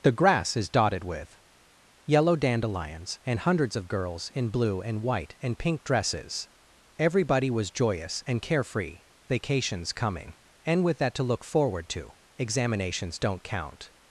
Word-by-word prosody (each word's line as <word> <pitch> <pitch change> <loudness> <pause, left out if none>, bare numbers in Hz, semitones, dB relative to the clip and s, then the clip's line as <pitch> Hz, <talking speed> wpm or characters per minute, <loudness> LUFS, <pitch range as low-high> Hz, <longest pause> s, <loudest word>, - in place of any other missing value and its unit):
The 140 - +8
grass 175 +1 +5
is 105 -5 0
dotted 100 -4 +3
with 90 -4 -9 0.7
yellow 155 +3 +6
dandelions 100 - -2
and 120 -3 -1
hundreds 160 - +2
of 90 - -4
girls 90 -4 -4
in 125 -4 -1
blue 105 -4 0
and 110 0 -5
white 125 0 -2
and 120 -4 -3
pink 165 -5 -1
dresses. - - -1 0.5
Everybody 155 -6 +3
was 110 -5 0
joyous 95 -7 -1
and 120 -5 -1
carefree, 145 -9 -2 0.3
vacation's 120 - 0
coming, - - -4 0.3
and 165 +3 +3
with 170 -2 +2
that 135 -4 +1
to 135 - 0
look 120 -2 -1
forward 125 - +1
to, - - -7 0.3
examinations 105 -8 -1
don't 95 -5 -1
count. - - -7
120 Hz, 150 wpm, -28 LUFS, 95-140 Hz, 0.7 s, The